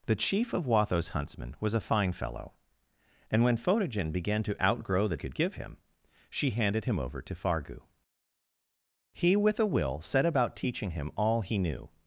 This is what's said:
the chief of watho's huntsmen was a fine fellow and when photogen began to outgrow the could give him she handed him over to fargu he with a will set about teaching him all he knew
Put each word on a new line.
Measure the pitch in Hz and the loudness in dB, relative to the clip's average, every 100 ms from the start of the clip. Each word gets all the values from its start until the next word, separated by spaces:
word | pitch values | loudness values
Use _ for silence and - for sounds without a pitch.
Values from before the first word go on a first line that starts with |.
| - | 0
the | |
chief | 107 - 196 247 | 0 2 0 0
of | - | -2
watho's | 139 110 107 87 82 | 2 2 4 2 0
huntsmen | 76 73 82 62 73 | -4 -4 -8 -10 -4
was | 107 | 0
a | 110 | 0
fine | - 110 95 | 0 2 2
fellow | 90 57 57 - _ _ _ _ _ _ _ _ | -2 -6 -6 -12 _ _ _ _ _ _ _ _
and | 113 | 2
when | 120 | 4
photogen | 117 - 226 175 110 80 | 4 2 2 2 0 0
began | 85 90 107 | 0 0 0
to | 104 - | -2 2
outgrow | 95 127 113 95 104 | 2 2 0 2 2
the | 80 | 0
could | - | -4
give | - 175 - | -2 -2 -2
him | 53 - _ _ _ _ _ | -12 -14 _ _ _ _ _
she | - 143 | -2 -2
handed | 107 104 107 | 2 0 0
him | 127 92 | 0 -2
over | 65 69 | -2 -6
to | - | -8
fargu | 92 92 82 73 - _ _ _ _ _ _ _ _ _ _ _ _ _ | -4 0 0 -2 -14 _ _ _ _ _ _ _ _ _ _ _ _ _
he | - 175 202 | 0 2 4
with | 208 214 | 2 2
a | 214 | 0
will | 131 69 69 | 2 0 -2
set | - 135 160 | 0 0 2
about | 147 120 - | 0 0 -2
teaching | 127 123 98 | -4 -4 -4
him | 78 73 - | -4 -4 -2
all | 107 117 | 0 0
he | 101 107 | 0 0
knew | 90 64 57 _ | 0 -2 -8 _